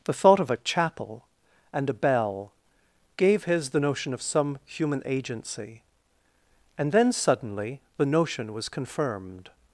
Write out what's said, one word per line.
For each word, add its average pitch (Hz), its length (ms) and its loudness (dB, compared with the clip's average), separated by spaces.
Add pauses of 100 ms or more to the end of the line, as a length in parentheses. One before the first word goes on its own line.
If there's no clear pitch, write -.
The 147 80 0
thought 190 260 8
of 147 100 -2
a 120 80 0
chapel 120 680 -4 (460)
and 139 160 -2
a 139 60 -2
bell 107 600 0 (640)
gave 202 280 2
his 170 260 0
the 156 80 2
notion 143 360 0
of 117 80 -8
some 143 440 0
human 147 400 -2
agency. 113 760 -8 (960)
And 147 140 0
then 240 220 6
suddenly 117 680 -2 (180)
the 151 80 2
notion 139 460 0
was 107 160 -8
confirmed. 101 840 -6 (240)